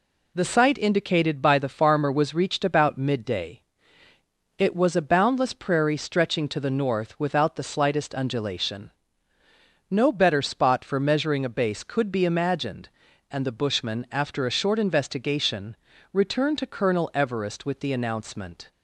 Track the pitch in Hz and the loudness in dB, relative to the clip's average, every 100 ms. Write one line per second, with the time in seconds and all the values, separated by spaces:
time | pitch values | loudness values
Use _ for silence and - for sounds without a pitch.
0 | _ _ _ 170 175 240 262 285 214 202 | _ _ _ -4 0 4 4 4 2 0
1 | - 175 160 143 151 143 135 - 156 151 | 2 2 2 2 4 4 2 2 2 4
2 | 143 139 147 156 190 - 190 165 147 131 | 2 2 0 0 -2 0 2 4 4 2
3 | 139 143 107 104 82 117 _ _ _ _ | -2 -2 -2 -4 -4 -12 _ _ _ _
4 | - _ _ _ _ _ 196 170 180 175 | -20 _ _ _ _ _ -2 2 0 0
5 | 143 175 220 262 262 - - 165 151 151 | 2 2 4 2 -4 -6 0 2 2 -2
6 | - 180 165 - 147 151 135 135 135 110 | -2 0 0 0 -4 -4 -2 0 0 -2
7 | 110 - 147 147 156 - 139 - 143 147 | -4 -6 0 2 2 -2 -8 0 0 0
8 | - - 131 120 104 90 - 101 101 _ | -6 -6 -4 -2 -4 -4 -6 -8 -14 _
9 | _ _ _ _ _ _ _ _ _ 202 | _ _ _ _ _ _ _ _ _ 2
10 | 269 202 185 147 131 - 135 127 - 139 | 2 4 4 4 -2 2 2 2 0 -2
11 | 139 151 151 143 131 117 117 104 - 226 | 0 0 0 -2 -2 -2 -2 -2 -4 -2
12 | 214 190 175 170 175 175 110 90 87 _ | 0 0 2 2 0 -2 -4 -10 -16 _
13 | _ _ _ 139 131 113 143 - 117 110 | _ _ _ -4 -4 -2 -2 -2 -2 -6
14 | 120 135 147 - 123 - 196 220 208 156 | -4 -4 -4 -2 -2 0 0 0 0 0
15 | 127 135 147 143 - 107 101 107 _ - | -2 -6 -2 -2 -2 -4 -10 -16 _ -20
16 | _ 190 196 - 277 302 254 - 190 180 | _ 0 0 0 0 -2 -6 -2 0 2
17 | 160 143 139 120 104 - 143 135 139 127 | 0 -2 -2 -2 -6 -6 -8 -4 -4 -2
18 | 120 113 - - 90 85 - _ | -2 -4 -8 -12 -12 -14 -20 _